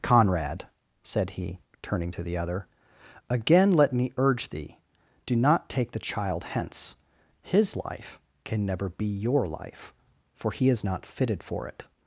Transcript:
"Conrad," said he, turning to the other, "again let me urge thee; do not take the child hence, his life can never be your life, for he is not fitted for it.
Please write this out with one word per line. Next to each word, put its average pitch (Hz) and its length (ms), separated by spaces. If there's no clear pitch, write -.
"Conrad," 92 640
said 95 280
he, 90 280
turning 87 280
to 87 120
the 87 140
other, 87 300
"again 175 440
let 147 180
me 123 240
urge 131 340
thee; - 280
do 123 100
not 135 320
take - 240
the 113 80
child 95 440
hence, - 520
his - 340
life - 440
can 104 220
never 95 240
be 107 180
your 104 400
life, - 460
for 107 160
he 127 180
is 120 140
not 92 220
fitted 113 360
for - 260
it. - 160